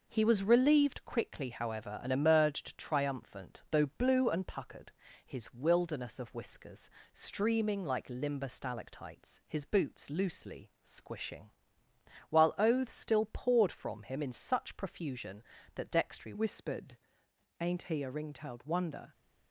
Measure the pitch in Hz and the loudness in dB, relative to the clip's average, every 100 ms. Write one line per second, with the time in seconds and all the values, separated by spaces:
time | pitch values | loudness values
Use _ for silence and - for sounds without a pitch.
0 | _ - 214 214 196 240 262 302 285 - | _ 0 4 4 6 6 8 6 4 -2
1 | - - - - 131 - 120 110 104 107 | -4 -2 -2 -6 -8 -4 -4 -4 -6 -6
2 | 131 135 151 160 151 147 - - - 147 | 0 4 6 6 6 0 -8 -14 -2 0
3 | 139 131 - 98 92 - - 151 147 _ | 0 -4 -10 -14 -12 -16 0 2 2 _
4 | 254 254 262 180 185 - - - - _ | 2 4 2 0 -4 -8 -10 -16 -18 _
5 | - - _ 131 - 117 147 175 175 123 | -20 -20 _ -6 -6 -2 2 2 2 -4
6 | 123 - 120 120 - - - 95 - - | -4 -6 -6 -6 -4 -4 -6 -10 -10 -14
7 | - - - - 220 226 214 202 170 127 | -12 -4 -4 0 2 2 0 -2 -2 -2
8 | - 123 147 143 131 - 131 120 - - | -2 -4 -2 -2 -2 -4 -4 -6 -8 -12
9 | 87 85 - - _ 156 - 202 139 - | -14 -12 -8 -10 _ -4 2 2 0 -2
10 | - 156 190 - 104 73 107 _ - - | -4 0 0 0 -4 -10 -16 _ -4 -4
11 | - 110 - 76 104 _ _ _ _ _ | -4 -8 -8 -10 -14 _ _ _ _ _
12 | - - - 156 156 - 220 254 254 - | -20 -20 2 6 6 6 2 2 0 -2
13 | - 214 220 - - 240 196 - 117 107 | 2 2 2 -2 2 4 4 0 -8 -8
14 | 107 135 139 120 - 254 - - 185 - | -6 -4 -2 0 2 0 -2 -8 -10 -6
15 | 160 123 98 101 - - - - 120 165 | -6 -6 -10 -12 -18 -20 -14 -10 0 0
16 | - - - 208 220 - - 120 - - | 0 -8 -10 -4 -4 -2 -6 -8 -10 -20
17 | _ _ _ _ _ _ 170 175 - 156 | _ _ _ _ _ _ -4 -4 -4 -4
18 | 135 139 151 139 151 120 143 175 175 131 | -4 -6 -8 -10 -10 -10 -2 -2 -2 -6
19 | - _ _ _ _ | -12 _ _ _ _